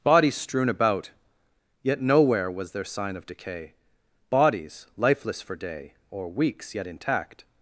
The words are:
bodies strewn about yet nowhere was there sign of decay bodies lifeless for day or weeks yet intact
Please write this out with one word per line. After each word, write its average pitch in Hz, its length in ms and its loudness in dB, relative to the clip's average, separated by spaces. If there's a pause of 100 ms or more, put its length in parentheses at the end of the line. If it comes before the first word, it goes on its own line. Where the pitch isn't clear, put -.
bodies 151 320 6
strewn 131 360 -2
about 104 400 0 (720)
yet 131 180 -2
nowhere 131 500 4
was 90 220 -8
there 101 140 -8
sign 98 320 -8
of 85 80 -14
decay 87 480 -12 (560)
bodies 127 560 0 (100)
lifeless 120 460 0
for 90 160 -10
day 78 340 -10 (180)
or 95 200 -8
weeks 127 440 -4
yet 98 140 -8
intact 90 580 -6 (180)